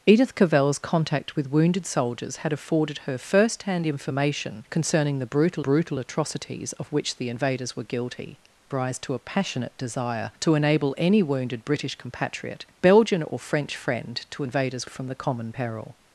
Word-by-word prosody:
Edith 230 +5 +8
Cavell's 145 -7 +4
contact 155 -3 -1
with 145 -4 -3
wounded 170 +5 +4
soldiers 120 -2 -2
had 160 - -3
afforded 150 0 0
her 135 -3 -5
first 205 - +3
hand 180 -4 -1
information 140 -6 -2
concerning 150 -3 +1
the 130 - -4
brutal 150 +5 +1
brutal 145 +1 +1
atrocities 125 - -5
of - - -11
which 145 0 0
the 125 -1 -5
invaders 125 -1 -2
were - - -6
guilty, 125 +1 -7 0.4
rise 130 -1 -2
to 140 - -5
a 125 - -4
passionate 130 -11 -3
desire 120 -3 -4
to 165 -3 +5
enable 150 -2 +3
any 195 +5 +5
wounded 130 -6 -3
British 145 0 -2
compatriot, 120 - -7 0.2
Belgian 200 -1 +7
or 125 - -6
French 145 +3 -2
friend, 120 0 -4
to 150 - -6
invaders 130 -2 -2
from 135 -1 -9
the 130 - -7
common 115 -6 -4
peril. 115 -2 -7
140 Hz, 165 wpm, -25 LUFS, 125-160 Hz, 0.4 s, Edith